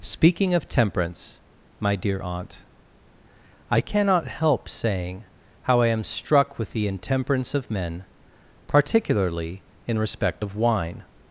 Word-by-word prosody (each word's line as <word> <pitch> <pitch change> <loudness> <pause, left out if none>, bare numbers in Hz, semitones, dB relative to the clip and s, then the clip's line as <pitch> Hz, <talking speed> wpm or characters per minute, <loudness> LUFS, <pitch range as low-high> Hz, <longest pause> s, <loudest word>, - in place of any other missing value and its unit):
Speaking 180 +2 +4
of 170 - 0
temperance, 90 - -1 0.4
my 100 0 +1
dear 95 0 -2
aunt, 90 0 -7 1.1
I - - +4
cannot 195 -5 +2
help 155 -4 +1
saying 95 -2 -3 0.4
how 125 -1 +4
I 120 - +5
am 110 -2 0
struck 140 -1 +2
with 115 -3 -5
the 105 -2 -1
intemperance 130 +7 -1
of 140 -3 -2
men, 90 -4 -4 0.6
particularly 95 - +2 0.3
in 115 -2 0
respect 110 0 -1
of 100 -1 -5
wine. 110 -7 0
110 Hz, 125 wpm, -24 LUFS, 95-140 Hz, 1.1 s, I